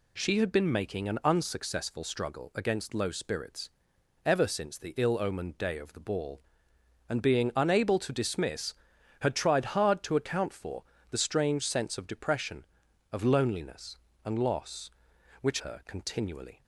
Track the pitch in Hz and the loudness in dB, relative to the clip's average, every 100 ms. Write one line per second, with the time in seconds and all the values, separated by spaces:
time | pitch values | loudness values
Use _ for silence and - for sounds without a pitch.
0 | _ - - 202 220 190 190 110 95 98 | _ -4 0 2 4 4 4 2 0 -2
1 | 101 107 147 175 - - - 87 - - | -2 0 4 2 0 -6 -4 -4 -6 -8
2 | 80 - 80 69 60 - 104 107 - 110 | -8 -4 -6 -6 -10 -4 0 0 -2 -2
3 | 98 - - 92 60 - - _ _ _ | -2 -4 -4 -4 -4 -12 -14 _ _ _
4 | _ _ 147 180 151 - 76 - 87 101 | _ _ 0 4 2 0 -8 -8 -8 0
5 | 120 117 101 95 87 - 92 78 76 85 | 2 2 0 0 -4 -4 -4 -4 -8 -12
6 | 80 98 73 69 _ _ _ _ _ _ | -4 -4 -4 -10 _ _ _ _ _ _
7 | _ 120 135 123 120 131 156 196 214 190 | _ 0 4 4 4 2 4 4 4 2
8 | - 127 113 - 156 76 - - _ _ | 0 -2 -2 0 -2 -2 -8 -10 _ _
9 | _ _ 139 - 175 139 - 202 208 196 | _ _ 0 2 4 4 2 2 4 2
10 | - 151 - 175 190 - 80 64 _ _ | 2 0 0 -2 -2 -4 -10 -10 _ _
11 | _ - - 156 147 147 - 131 110 - | _ -2 2 2 2 2 0 -2 -2 -6
12 | 90 110 - 151 - 78 - _ _ _ | -8 -6 0 0 -2 -10 -14 _ _ _
13 | _ 104 117 139 127 95 69 - - - | _ 0 4 6 4 0 -8 -12 -16 -18
14 | _ _ 113 110 123 90 - - - _ | _ _ -4 0 0 0 -4 -14 -14 _
15 | _ _ _ - 135 - - 58 - - | _ _ _ -2 -2 -2 -8 -12 -10 -8
16 | - - 101 73 62 - | -6 -4 -4 -6 -14 -18